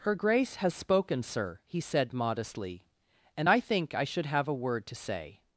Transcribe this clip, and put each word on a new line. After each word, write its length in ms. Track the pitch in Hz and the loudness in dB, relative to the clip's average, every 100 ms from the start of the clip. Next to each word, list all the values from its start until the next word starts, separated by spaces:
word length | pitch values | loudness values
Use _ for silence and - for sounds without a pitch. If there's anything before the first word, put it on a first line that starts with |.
Her 140 | 208 | -2
Grace 420 | 202 208 240 262 - | 0 4 4 2 0
has 180 | 190 | -2
spoken, 480 | - - 190 190 135 | -2 2 4 4 -2
sir," 380 | 117 123 95 82 _ | -2 -2 -2 -6 _
he 160 | 175 | -6
said 320 | - 156 123 | 0 0 0
modestly." 760 | 127 117 113 107 - 95 90 _ _ _ _ _ - | 0 0 0 -4 -6 -8 -8 _ _ _ _ _ 0
And 140 | 160 | 4
I 120 | 233 | 4
think 360 | - 202 160 110 | 4 0 0 -2
I 80 | |
should 240 | 143 - 151 | -2 -2 0
have 200 | 147 143 | 0 0
a 60 | |
word 320 | 135 123 117 - | -2 -2 -2 -4
to 100 | 117 | -10
say. 460 | - 92 78 104 _ | -6 -6 -6 -16 _